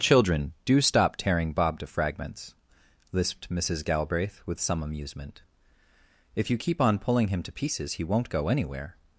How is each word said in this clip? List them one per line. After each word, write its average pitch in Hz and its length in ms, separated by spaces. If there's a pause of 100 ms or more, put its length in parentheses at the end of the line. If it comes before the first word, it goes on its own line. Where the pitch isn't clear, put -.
"Children, 87 540 (100)
do 135 160
stop 107 340
tearing 82 380
Bob 80 260
to 82 60
fragments," - 680 (580)
lisped - 380
Missus 85 340
Galbraith 85 600
with 87 120
some 82 240
amusement. 73 600 (960)
"If - 140
you 120 60
keep 165 240
on 107 180
pulling 120 300
him 92 140
to - 100
pieces - 480
he 85 40
won't 107 260
go 78 180
anywhere. 78 480 (220)